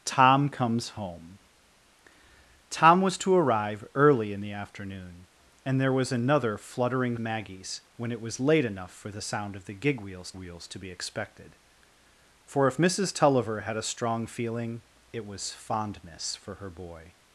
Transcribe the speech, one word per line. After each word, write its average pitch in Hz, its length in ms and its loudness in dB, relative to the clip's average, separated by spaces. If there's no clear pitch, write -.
Tom 135 440 6
Comes 120 420 -2
Home 87 500 -12
Tom 170 320 8
was 190 160 2
to 185 180 2
arrive 107 480 2
early 135 380 4
in 98 80 -6
the 101 140 -8
afternoon, 95 720 -12
and 135 140 2
there 135 120 2
was 131 200 0
another 120 460 2
fluttering 123 600 -2
Maggie's 107 640 -8
when 117 160 -6
it 117 100 -8
was 113 200 -8
late 147 240 4
enough 95 260 -6
for - 200 -14
the 107 100 -10
sound 104 340 -6
of 98 120 -14
the 110 60 -10
gig 127 280 -2
wheels 92 340 -12
wheels 87 340 -14
to - 100 -14
be 92 140 -12
expected; - 640 -10
for 139 240 4
if 123 100 0
Missus 180 320 2
Tulliver 113 520 2
had 107 140 -6
a 107 60 -4
strong 117 420 -4
feeling, 117 580 -8
it 110 140 -10
was 98 260 -10
fondness 107 840 -8
for 98 180 -14
her 98 160 -12
boy. 85 440 -16